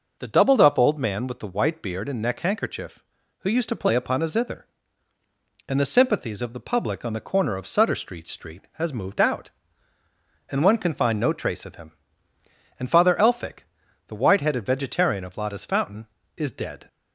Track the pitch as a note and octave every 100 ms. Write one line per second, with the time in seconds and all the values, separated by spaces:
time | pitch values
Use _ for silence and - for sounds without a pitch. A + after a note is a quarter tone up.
0 | _ _ A#2+ D#3+ G#3 B3+ D3+ C#3+ B2 D3+
1 | A#2 G2 B2+ B2 G2+ F#2+ C3 D#3+ G2 F2+
2 | A#2 B2 A2+ - F3 G#3+ A#2+ - F2 -
3 | _ _ _ _ F#3+ A#3+ - A#3 - A#2+
4 | - C3 D#3+ G#3+ A#3+ - _ _ _ _
5 | _ _ _ _ _ _ - C3+ C#3+ -
6 | B3+ A3 A#2 G2+ A#2+ A#2 - A#3+ C#3 G2
7 | A#2 G#2+ - G3 D3+ F#2+ - - G#3+ F3
8 | - F2 - - E2 D#2+ _ - E3 C3
9 | F#2+ - A#3+ - - _ _ _ _ _
10 | _ _ _ _ _ C#3 E3+ A3+ F3 C#3
11 | B2 A2 A2 - G#2 F2 F#2 - D#2+ _
12 | _ _ _ _ _ _ _ _ B2+ E3+
13 | F3+ E3+ A3 - E2 - _ _ _ _
14 | _ G#2 C3+ G3 C#3+ C3 G#2 C3 C#3+ -
15 | F3 G2+ F#2 - G#2+ G2 - G3+ F#3+ G2+
16 | A2+ _ _ - D3 - F2 D2 - _
17 | _